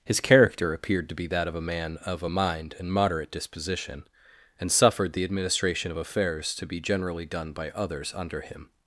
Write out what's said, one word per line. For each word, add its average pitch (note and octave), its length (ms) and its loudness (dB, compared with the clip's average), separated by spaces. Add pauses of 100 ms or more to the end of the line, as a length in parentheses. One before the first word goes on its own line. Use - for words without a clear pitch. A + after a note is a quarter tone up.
His - 160 0
character G#2+ 540 8
appeared F2+ 360 -2
to D#2+ 60 -8
be F2 120 -4
that E2+ 200 0
of E2 80 -6
a E2+ 60 -4
man E2 440 -4
of F2 180 -4
a E2+ 60 -4
mind E2 520 -2
and F2+ 120 -6
moderate F2+ 400 0
disposition, E2+ 720 -6 (560)
and F#2 120 -2
suffered G#2 420 6
the F#2 100 0
administration F#2 680 -2
of D#2+ 60 -6
affairs E2 600 -2
to F#2 100 -8
be F2 140 -6
generally F2 460 -2
done D#2+ 260 -6
by D#2 180 -6
others E2 460 -6
under E2+ 260 -6
him. - 280 -14 (160)